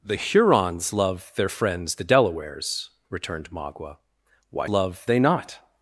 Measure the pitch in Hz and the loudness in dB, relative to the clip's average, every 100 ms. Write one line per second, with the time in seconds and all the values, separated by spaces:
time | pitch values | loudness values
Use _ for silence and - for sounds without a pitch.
0 | - 101 - 196 226 123 90 85 - 104 | -6 -6 2 4 6 4 4 -4 -4 0
1 | 95 90 - - 95 - 104 87 85 - | 0 -2 -8 -4 -4 -2 -2 -2 -6 -8
2 | 85 135 107 82 76 73 - - - _ | 4 4 4 -2 -10 -10 -8 -8 -10 _
3 | _ 92 - 82 78 85 73 - 78 71 | _ -10 -8 -8 -8 -8 -8 -10 -16 -16
4 | _ _ _ _ _ - 85 101 95 90 | _ _ _ _ _ -6 0 0 0 -4
5 | - 120 135 175 - - _ _ | 0 4 4 2 -4 -20 _ _